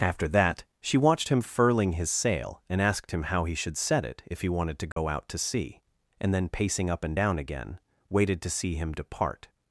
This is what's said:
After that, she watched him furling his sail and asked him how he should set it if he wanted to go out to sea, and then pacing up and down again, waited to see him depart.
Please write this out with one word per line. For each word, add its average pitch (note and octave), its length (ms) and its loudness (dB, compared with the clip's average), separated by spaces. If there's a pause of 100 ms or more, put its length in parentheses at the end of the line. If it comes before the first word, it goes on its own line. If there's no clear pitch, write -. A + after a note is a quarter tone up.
After F2 280 0
that, F2+ 340 4 (180)
she - 160 2
watched D#3 320 4
him C3 140 4
furling A2+ 520 4
his E2 160 -2
sail C2 600 -2
and F#2 120 2
asked G2+ 300 0
him E2 120 -2
how F2 200 0
he E2 100 -2
should D#2+ 240 -6
set C3 280 0
it - 220 -10
if F2 120 -10
he F#2+ 80 -2
wanted E2+ 320 -2
to F2+ 60 -6
go D#2 240 -4
out D2 180 -4
to F2 100 -10
sea, - 440 -4 (400)
and G2 120 2
then F#2 140 2
pacing G2 420 -2
up E2+ 140 -2
and D#2+ 140 -2
down G2 240 0
again, C2+ 400 -8 (320)
waited G2 320 2
to F2+ 80 -4
see F2+ 240 -2
him D#2 180 -2
depart. - 560 -6 (220)